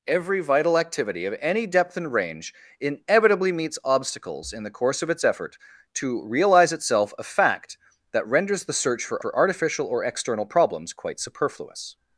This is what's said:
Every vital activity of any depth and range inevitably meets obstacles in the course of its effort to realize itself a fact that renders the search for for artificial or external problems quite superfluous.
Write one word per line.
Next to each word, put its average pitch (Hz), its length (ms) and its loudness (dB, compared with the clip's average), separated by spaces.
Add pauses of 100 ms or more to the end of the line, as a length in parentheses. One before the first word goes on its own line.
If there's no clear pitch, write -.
Every 180 340 0
vital 156 380 4
activity 104 460 -4
of 101 140 -2
any 202 280 -2
depth 175 280 0
and 170 160 -6
range 85 420 -4 (260)
inevitably 190 720 2
meets 160 320 -4
obstacles 131 680 -2
in 107 120 -10
the 104 80 -8
course 127 300 -2
of 160 80 -4
its 165 140 -2
effort 95 340 -2 (380)
to 127 320 -4
realize 175 460 6
itself 107 460 2
a 113 40 -10
fact - 540 0 (340)
that 110 160 0
renders 185 380 0
the 147 80 -6
search 120 320 -2
for - 180 -6
for - 180 -6
artificial 151 520 0
or 113 160 -2
external 113 420 -4
problems 87 480 0
quite - 260 -8
superfluous. - 760 -6 (220)